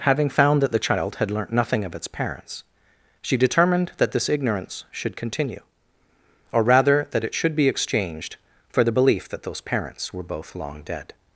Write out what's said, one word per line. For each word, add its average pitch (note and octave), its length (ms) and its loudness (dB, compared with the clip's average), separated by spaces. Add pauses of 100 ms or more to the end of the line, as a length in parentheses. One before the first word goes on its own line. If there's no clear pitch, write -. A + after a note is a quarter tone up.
Having C#3 280 2
found C#3+ 340 4
that C3 80 0
the A2+ 80 0
child F#2 380 0
had G#2 120 0
learnt G#2 240 -2
nothing A2+ 320 0
of E2+ 80 -8
its - 140 -10
parents, - 560 -8 (580)
she - 160 0
determined F3 600 4
that A#2+ 160 2
this - 160 0
ignorance C3 600 -2
should - 260 -8
continue; A#2+ 460 -6 (880)
or A#2 120 4
rather C3+ 480 4
that - 120 0
it - 120 -6
should D#3+ 200 0
be C#3+ 120 4
exchanged F#2 680 -2 (340)
for B2+ 120 2
the A#2 80 4
belief B2+ 380 2
that - 140 -8
those - 180 -8
parents - 500 -6
were F2+ 120 -8
both E2+ 320 -8
long D2+ 260 -8
dead. D#2 320 -10 (220)